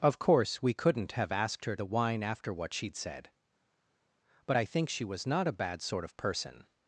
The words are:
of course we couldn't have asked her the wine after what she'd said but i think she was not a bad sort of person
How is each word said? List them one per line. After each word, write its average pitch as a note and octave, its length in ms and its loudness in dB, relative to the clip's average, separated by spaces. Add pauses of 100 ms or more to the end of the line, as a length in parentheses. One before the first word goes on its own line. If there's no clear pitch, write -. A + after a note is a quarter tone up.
of D3 160 4
course - 460 4
we B2 100 4
couldn't A#2+ 380 0
have G2+ 200 0
asked G#2 340 -2
her G#2+ 100 -2
the G2+ 100 -4
wine A2+ 380 0
after G#2+ 300 -4
what E2+ 200 -4
she'd - 220 -6
said C2+ 360 -10 (1160)
but C3 120 4
i A#2 80 4
think D#3+ 240 0
she - 160 -4
was F#2+ 220 -6
not E3 200 0
a D#3 60 0
bad F2+ 280 -4
sort F2+ 240 -2
of - 120 -12
person C2 480 -4 (240)